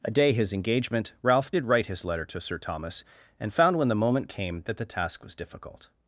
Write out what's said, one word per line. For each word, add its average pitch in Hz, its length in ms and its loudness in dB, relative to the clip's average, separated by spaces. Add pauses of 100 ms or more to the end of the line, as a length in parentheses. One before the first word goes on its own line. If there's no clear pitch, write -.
A - 60 -4
day 139 240 4
his 107 180 0
engagement, 113 680 0
Ralph 127 300 4
did 160 160 0
write 117 220 2
his 90 180 -6
letter 82 220 -2
to - 120 -10
Sir 85 180 -6
Thomas, 80 460 -6 (340)
and 110 160 -6
found 170 240 6
when 139 120 2
the 110 60 2
moment 120 340 2
came 87 320 -6
that - 160 -6
the - 80 -6
task - 400 -6
was - 100 -14
difficult. - 540 -14 (180)